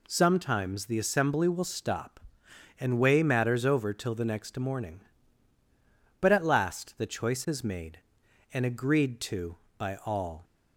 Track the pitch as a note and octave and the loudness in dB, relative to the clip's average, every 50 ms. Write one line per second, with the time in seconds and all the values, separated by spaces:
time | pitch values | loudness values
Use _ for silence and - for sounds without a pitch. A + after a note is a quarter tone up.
0 | _ - - - F3+ F3 F#3 F3+ - - A#2+ G#2 F#2+ F#2 F#2+ G2+ - - A#2 A2 | _ -6 2 4 4 4 4 2 2 0 -2 0 0 -2 -6 -8 -4 -4 -2 -2
1 | G#2+ - - C#3+ C#3 C#3+ C#3+ D3+ E3+ F3+ F3 F3 F3+ - - - _ A#2+ G2 E2+ | -2 0 0 0 0 0 0 2 0 0 0 0 -4 -6 -6 -6 _ -2 -4 -4
2 | - - _ - - - _ _ _ - - - - - _ - C#3 B2+ B2 A#2+ | -6 -12 _ -20 -20 -20 _ _ _ -20 -20 -20 -20 -20 _ -4 -2 0 2 4
3 | C3 C3+ C#3 D#3 D#3+ D3+ B2+ A#2 A2+ A2+ B2 A#2+ A#2 C3+ C#3+ C3 G#2+ G#2 G2+ - | 4 6 6 6 4 4 2 2 4 2 2 2 2 2 2 2 0 -4 -6 -4
4 | - B2 A2+ A2 A#2 A2+ G#2+ G#2 - - - B2+ B2+ C3 C3+ C3 A2+ - D#2+ F#2+ | -4 -6 -4 -2 -2 -2 -2 -4 -6 -10 -8 -6 -4 -4 -4 -6 -6 -10 -12 -18
5 | - _ _ _ _ _ _ _ _ _ _ _ _ _ _ _ _ _ _ _ | -20 _ _ _ _ _ _ _ _ _ _ _ _ _ _ _ _ _ _ _
6 | _ _ _ _ - F#3+ G#3 G3 D#3+ D#3+ C#3+ A#2 G2 F#2 - - - - - - | _ _ _ _ 4 6 6 6 4 4 2 4 2 0 -4 -10 -14 -16 -6 -6
7 | A2 - - - - A2+ B2+ B2+ - E3+ D3+ B2+ - G#2+ F#2+ F2 E2 D#2+ D#2 - | -6 -6 -4 -4 -2 -2 -2 -2 -4 -6 -6 -4 -4 -4 -4 -4 -8 -10 -14 -18
8 | _ _ _ _ _ _ _ _ _ _ - C3+ B2 B2 A#2+ A#2 C3 C3+ D#3 D#3 | _ _ _ _ _ _ _ _ _ _ -4 -2 -2 -2 -2 -4 0 2 2 4
9 | C#3+ C3 A#2+ A#2 - - A2+ A2+ A2 E2+ E2+ - _ _ _ _ A2 F#2+ G2 - | 2 0 -2 -8 -8 -6 -6 -6 -6 -6 -10 -12 _ _ _ _ -6 -6 -6 -6
10 | - A2 G#2+ G2 F2+ E2+ D#2+ D#2+ F2 _ _ _ _ _ _ | -6 -4 -2 -2 -2 -4 -8 -12 -16 _ _ _ _ _ _